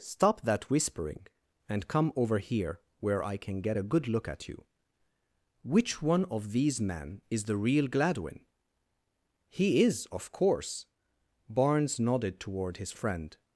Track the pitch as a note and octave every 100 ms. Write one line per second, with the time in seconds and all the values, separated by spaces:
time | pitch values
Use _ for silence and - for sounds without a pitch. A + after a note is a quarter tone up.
0 | - - G3 A3 A2+ G#2 - C#3 - -
1 | D#2 - - _ _ _ - G#2+ - D#3
2 | D#3+ - A#2 G#2+ - A2+ E2 - _ _
3 | G#2 G2+ G2+ G2+ - F#2+ G#2 G#2+ G2+ E3
4 | B2+ A2 - C#2+ - - _ _ _ _
5 | _ _ _ _ _ _ B2 F#3 A#3+ -
6 | D3+ F3 F#3 A2 G#2 A#2 D3 B2 G2+ E2
7 | D2 F#2+ _ A2+ G#2+ G#2 A2 D3 C#3 C3+
8 | D#3+ D3+ D#2 - _ _ _ _ _ _
9 | _ _ _ _ _ - G3 C#3 A#3+ A2
10 | - F#2 - - F#3+ - - - - _
11 | _ _ _ _ - A2+ C#3 D3+ C#3+ -
12 | A#2 B2+ G#2 F2+ - F#2+ F#2 F2 G2 -
13 | A2+ F2+ D2+ - _